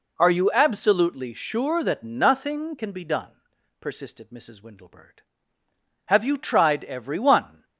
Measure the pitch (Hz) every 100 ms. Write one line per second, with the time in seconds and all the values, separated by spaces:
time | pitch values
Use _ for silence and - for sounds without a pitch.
0 | _ _ 175 175 185 226 294 208 214 185
1 | 175 135 127 107 - 220 277 330 226 -
2 | 113 117 190 269 285 294 311 311 208 185
3 | 160 143 - _ _ _ _ _ 151 -
4 | 135 - 107 120 - 107 107 101 90 87
5 | 78 _ _ _ _ _ _ _ _ _
6 | - 196 240 285 - 220 160 147 - 127
7 | 117 165 269 202 - - _